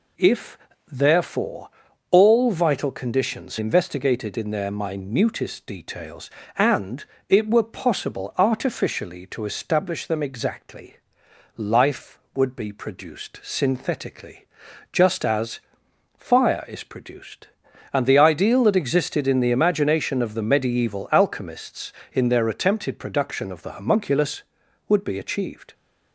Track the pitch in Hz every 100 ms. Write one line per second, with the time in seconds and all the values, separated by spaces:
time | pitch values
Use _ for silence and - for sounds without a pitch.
0 | _ _ 185 240 - - _ _ _ 131
1 | 143 170 165 - 87 82 - _ _ _
2 | _ 180 208 233 254 165 165 139 143 131
3 | 123 131 131 - 87 - 110 160 - 139
4 | 135 123 107 104 104 104 101 104 101 98
5 | 95 120 220 - 107 - - 95 - 87
6 | 80 80 - - - - 220 170 95 127
7 | - _ _ 110 214 226 220 - 254 208
8 | 135 104 95 - 214 220 262 - 180 -
9 | 92 90 92 - 107 - - 156 185 156
10 | - 156 143 127 117 - - - 87 _
11 | _ _ _ _ _ - 104 117 139 135
12 | - _ _ 135 135 131 107 101 110 92
13 | 90 73 - - - - 135 131 - 160
14 | - - 82 - _ _ - - _ -
15 | 180 - 120 107 117 - _ _ _ _
16 | _ _ - 247 240 87 - 107 - 101
17 | - 78 - - - _ _ - - 135
18 | 123 135 160 151 208 254 226 185 131 165
19 | - 156 135 131 123 120 165 151 147 156
20 | - 131 117 107 107 139 127 120 117 98
21 | 104 156 196 - 87 80 - - - -
22 | - - 123 120 113 - 185 214 - 117
23 | 107 117 139 - 98 90 - - 101 208
24 | - 139 143 - _ _ _ _ _ 208
25 | 208 95 - - 156 - - _ _ _
26 | _